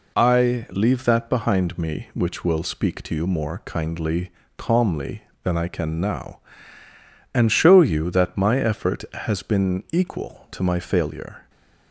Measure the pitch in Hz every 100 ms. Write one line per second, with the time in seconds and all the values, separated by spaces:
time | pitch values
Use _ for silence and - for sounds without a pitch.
0 | _ - 120 123 123 123 - 90 113 127
1 | - 117 - 120 117 95 90 85 82 78
2 | - - 87 - 87 80 - - 98 -
3 | - 80 87 85 76 87 - 92 80 82
4 | 80 82 92 _ _ - - 117 113 78
5 | 69 104 _ _ 92 85 85 - 80 80
6 | 98 80 - - _ - - - - -
7 | - _ _ 127 113 - 165 190 131 78
8 | 82 92 90 - 101 131 117 107 92 -
9 | - - - 104 - 101 95 92 - 170
10 | 180 - - - - - 92 87 - 92
11 | 78 80 - - _ _ _ _ _